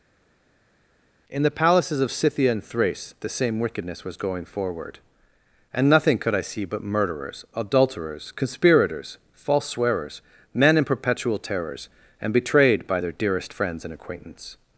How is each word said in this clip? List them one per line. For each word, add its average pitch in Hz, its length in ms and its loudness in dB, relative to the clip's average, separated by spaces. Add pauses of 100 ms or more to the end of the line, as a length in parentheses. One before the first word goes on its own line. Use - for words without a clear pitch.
(1300)
In 139 140 -2
the 147 80 4
palaces 165 480 2
of 131 140 0
Scythia 139 400 2
and 104 100 -4
Thrace - 560 -4
the 107 100 -8
same 113 300 -2
wickedness 90 460 -6
was 90 100 -8
going 92 300 -4
forward; 90 560 -8 (760)
and 131 140 4
nothing 151 300 4
could 110 140 -2
I 98 80 0
see 101 220 -8
but 104 220 -6
murderers, 92 680 -4
adulterers, 101 840 0
conspirators, 101 800 2 (160)
false 143 340 -2
swearers, 107 540 -2 (320)
men 147 240 4
in 151 80 4
perpetual 120 540 -2
terrors, 82 500 -6 (320)
and 107 100 -4
betrayed 123 540 4
by 90 160 -2
their 87 140 -4
dearest 95 400 -4
friends 85 320 -4
and 82 80 -8
acquaintance. - 640 -14 (200)